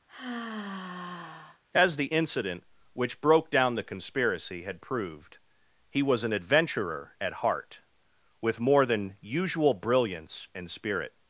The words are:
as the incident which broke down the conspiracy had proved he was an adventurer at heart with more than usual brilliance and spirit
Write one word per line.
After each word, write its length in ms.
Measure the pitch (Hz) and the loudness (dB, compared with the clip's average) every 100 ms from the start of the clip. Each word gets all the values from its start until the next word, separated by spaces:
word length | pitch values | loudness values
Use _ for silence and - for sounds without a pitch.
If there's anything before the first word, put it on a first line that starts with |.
| _ - 254 240 226 214 202 190 185 180 180 175 - - - _ _ | _ -14 -10 -8 -8 -8 -8 -10 -10 -10 -10 -12 -14 -16 -20 _ _
as 220 | - 185 147 | 4 4 2
the 80 | |
incident 600 | 139 160 160 135 98 87 - - - | 0 2 2 -2 -4 -6 -12 -20 -16
which 280 | 123 123 - | -4 -4 0
broke 280 | 147 160 156 | 6 6 6
down 260 | 139 127 | 2 2
the 80 | 113 | 0
conspiracy 800 | - 98 - 139 120 87 - 90 | -4 -10 -6 0 0 0 -6 -8
had 180 | 92 90 | -10 -10
proved 580 | - 127 92 76 - - _ _ _ _ _ | -6 -4 -4 -8 -18 -20 _ _ _ _ _
he 120 | 143 | -2
was 220 | 139 120 | 2 2
an 80 | 113 | 2
adventurer 840 | 104 87 143 165 - 90 76 73 _ | -2 4 2 4 -2 -4 -6 -12 _
at 220 | 95 - | -6 -2
heart 380 | 113 78 - - _ _ _ _ _ _ | -2 -2 -6 -20 _ _ _ _ _ _
with 200 | 113 110 | -2 0
more 260 | 120 143 127 | 4 4 4
than 300 | 110 98 98 | 0 -2 -10
usual 540 | 104 143 185 165 147 | -6 -4 -2 2 2
brilliance 760 | 101 104 127 113 85 80 - - | 2 2 2 2 -4 -12 -16 -12
and 160 | 95 87 | -12 -10
spirit 460 | - 107 95 71 _ | -8 -4 -4 -4 _